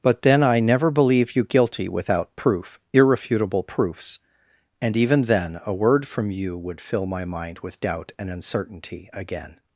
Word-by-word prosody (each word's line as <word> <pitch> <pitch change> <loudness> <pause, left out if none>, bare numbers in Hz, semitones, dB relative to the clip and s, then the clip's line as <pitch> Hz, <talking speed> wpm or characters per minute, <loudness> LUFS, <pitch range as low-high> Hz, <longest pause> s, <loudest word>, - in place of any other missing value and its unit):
"But 125 -2 +2
then 140 +1 +6
I 120 -4 +4
never 125 +8 +3
believe 130 -5 +3
you 125 - +3
guilty 125 -1 +1
without - - -3
proof, - - -2
irrefutable 120 -7 +3
proofs; - - -2 0.6
and 115 -1 -1
even 135 +4 +3
then 90 -8 -1
a 105 - -4
word 120 +9 +2
from 110 -7 -4
you 95 -2 -6
would 90 -1 -11
fill 95 - -4
my 95 -1 -6
mind 85 -1 -9
with - - -13
doubt - - -6
and 100 -2 -9
uncertainty 90 -2 -2
again. - - -11
115 Hz, 165 wpm, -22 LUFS, 95-130 Hz, 0.6 s, then